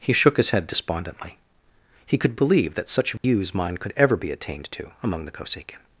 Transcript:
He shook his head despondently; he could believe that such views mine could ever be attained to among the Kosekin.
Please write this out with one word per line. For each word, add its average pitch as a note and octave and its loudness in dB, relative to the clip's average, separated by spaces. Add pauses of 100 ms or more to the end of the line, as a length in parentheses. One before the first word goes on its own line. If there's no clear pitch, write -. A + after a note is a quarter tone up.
He - 2
shook - 6
his B2 4
head F#2+ 2
despondently; - -6 (680)
he - 2
could A#2+ 0
believe C#3 4
that - -4
such - 0
views G#2+ 0
mine F2+ -2
could - -8
ever C3+ 4
be D#2+ -6
attained C#2+ -8
to D2 -10 (160)
among E2 -4
the D2+ -14
Kosekin. - -10 (240)